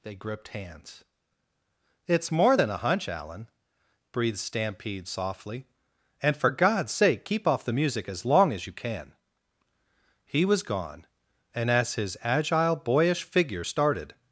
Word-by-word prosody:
They 105 -1 -12
gripped 110 +2 -10
hands. 90 -7 -13 1.0
"It's 170 -1 +1
more 235 +12 +6
than - - +3
a - - -4
hunch, 185 +3 -1
Alan," 85 +7 -10 0.6
breathed 115 - -2
Stampede 105 -4 -5
softly. 95 +7 -7 0.6
"And 150 0 +2
for 150 - +3
God's 190 +9 +2
sake 205 - +3
keep 210 -1 -3
off 150 -4 +2
the 120 - -2
music 125 -7 -1
as 95 -1 -8
long 165 +4 +6
as 90 -4 -7
you - - -12
can!" 95 - -8 1.1
He 155 +5 +1
was 205 0 +2
gone, 90 -8 -7 0.5
and 120 0 -2
as 120 0 +3
his 100 -6 -4
agile, 160 +5 +2
boyish 160 +5 +2
figure 110 - 0
started 145 - -1
120 Hz, 145 wpm, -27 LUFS, 100-165 Hz, 1.1 s, more